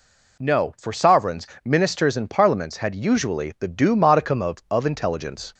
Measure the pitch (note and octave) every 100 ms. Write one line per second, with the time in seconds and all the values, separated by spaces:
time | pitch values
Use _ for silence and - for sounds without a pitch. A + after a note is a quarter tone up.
0 | _ _ _ _ C3+ C#3 D#2+ - A2+ -
1 | E3 F3 G#2 E2+ - - A#2+ D3+ F#3 -
2 | D3+ B2 G#2+ - G3+ A2+ D#2+ - A2 G2
3 | D3+ A#3+ A#2+ D#2 D2+ - F#2+ F2 D#3 A3+
4 | D#3 D3+ - C3 F2 E2 _ A2 D3 D3+
5 | F#2 E2 D2 C2+ -